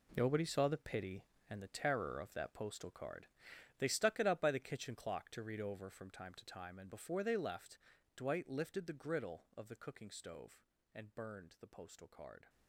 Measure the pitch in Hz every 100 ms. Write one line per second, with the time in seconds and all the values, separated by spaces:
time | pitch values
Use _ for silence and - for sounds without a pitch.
0 | _ - 127 151 165 - 143 156 - 110
1 | 95 98 - _ - 104 98 - 147 131
2 | 78 64 92 - 69 - 107 - - -
3 | - 50 - _ - - - _ 143 -
4 | 220 - 208 175 151 135 - 139 - 113
5 | - 92 - - 110 107 104 95 95 -
6 | 95 - 92 90 - 92 90 92 95 104
7 | - 180 202 226 131 87 - - - -
8 | _ - 131 165 - 135 160 196 175 143
9 | 147 160 101 80 _ - 110 117 - -
10 | 107 - 92 80 58 - _ _ _ 110
11 | 107 - 110 104 82 - - - 85 -
12 | 85 - 69 50 - _